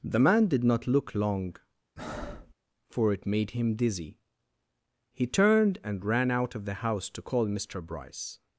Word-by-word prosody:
The 110 - -1
man 210 - +6
did 135 -9 +1
not 120 0 +2
look 140 +3 +1
long, 100 -4 -2 1.3
for 110 -3 +2
it 100 -1 -4
made 105 +1 -1
him 115 -1 -1
dizzy. 105 -9 -3 0.9
He 125 0 -2
turned 205 - +5
and 100 -2 -6
ran 125 +4 +2
out 125 0 -1
of 105 -3 -8
the 100 -1 -5
house 100 -3 -3
to - - -11
call 120 -4 0
Mister 100 -2 -5
Bryce. 80 -5 -10
115 Hz, 160 wpm, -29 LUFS, 100-125 Hz, 1.3 s, man